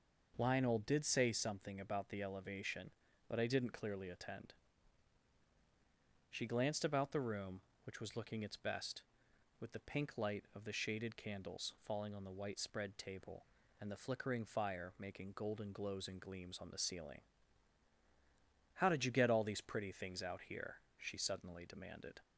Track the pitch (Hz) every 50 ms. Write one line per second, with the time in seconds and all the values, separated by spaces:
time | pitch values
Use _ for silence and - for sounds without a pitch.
0 | _ _ _ _ _ _ - - 120 127 131 135 131 123 117 110 104 - 143 156
1 | 151 - - 135 127 120 107 - - 113 101 98 - 104 98 98 98 98 104 101
2 | 98 - - 101 101 98 98 95 92 101 98 98 104 - - 90 95 95 - _
3 | _ _ _ _ _ _ 113 113 117 120 127 135 123 113 - - - 107 101 95
4 | 95 90 87 - - - 98 98 - - - - _ _ _ _ _ - _ _
5 | _ _ _ _ _ _ _ _ _ _ _ _ _ _ _ _ _ _ _ _
6 | _ _ _ _ _ _ - - 123 107 117 120 127 143 151 - - 156 147 139
7 | 139 - - 151 131 117 107 101 98 95 92 98 - _ _ _ - - - -
8 | 117 104 - 117 107 - 117 110 104 101 - - - 110 101 98 - - - -
9 | - _ _ _ _ _ - _ - _ _ _ - - - - _ - - 147
10 | 147 - - - 110 104 104 98 - - - 104 107 107 101 - - 113 107 110
11 | 117 113 - - - 110 104 98 92 95 90 92 - - - - - - 107 104
12 | 104 107 101 101 98 95 92 95 101 101 - - - - - 110 101 101 101 -
13 | - 101 95 92 - 90 90 - - - - - - - _ - 104 101 98 -
14 | - - 127 - - 139 123 117 110 - - 117 104 101 95 87 87 90 - -
15 | 95 98 98 - 95 98 95 - 110 104 107 107 107 101 98 - 101 101 98 95
16 | 95 - 95 92 - 95 95 92 90 90 92 - 90 85 78 80 - - 92 87
17 | 78 71 67 - - _ _ _ _ _ _ - _ _ _ _ _ _ _ _
18 | _ - - _ _ _ _ _ _ _ _ _ _ _ _ - 180 190 170 139
19 | 123 127 120 131 123 117 117 110 107 107 101 - - - - 110 104 95 90 -
20 | 101 92 92 92 98 90 87 - - - - - - - - - _ _ _ -
21 | - - - - - - 98 - - 92 87 87 87 87 - - 92 90 78 80
22 | - - - - - _ _